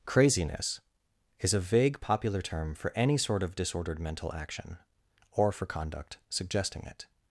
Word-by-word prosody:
Craziness 125 - +4 0.6
is 95 - +4
a 105 - +4
vague 115 +10 +4
popular 105 -2 0
term 80 -3 -5
for - - -4
any 130 +6 +4
sort 110 -8 +1
of 90 0 -4
disordered 85 -3 -3
mental 80 -1 -6
action, - - -9 0.5
or 105 0 +4
for 100 -1 -6
conduct 80 -3 -7
suggesting 95 0 -2
it. - - -13
95 Hz, 150 wpm, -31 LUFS, 85-110 Hz, 0.6 s, Craziness